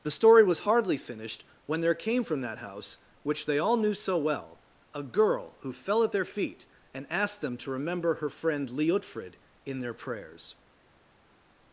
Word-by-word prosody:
The 150 - -3
story 225 +7 +10
was 180 -6 +2
hardly 215 -6 +3
finished 110 -3 -9 0.2
when 160 +3 -1
there 165 0 +3
came 225 +9 -1
from 155 - -3
that 120 -3 -6
house, 100 0 -8 0.2
which 150 +1 -1
they 145 -1 +1
all 230 +9 +3
knew 210 -2 +2
so 195 -3 -1
well, 150 -2 -3 0.3
a 145 - -6
girl 210 - +1
who 135 - -7
fell 200 - +1
at 220 - 0
their 195 -2 +1
feet 205 - -5 0.3
and 135 +1 -9
asked 205 +3 +1
them 120 - -4
to 135 - -6
remember 165 +5 -1
her 150 -1 -4
friend 145 -2 -2
Liutfrid 150 - -2 0.3
in 135 -2 -6
their 120 -2 -6
prayers. - - -9
155 Hz, 180 wpm, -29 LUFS, 135-205 Hz, 0.3 s, story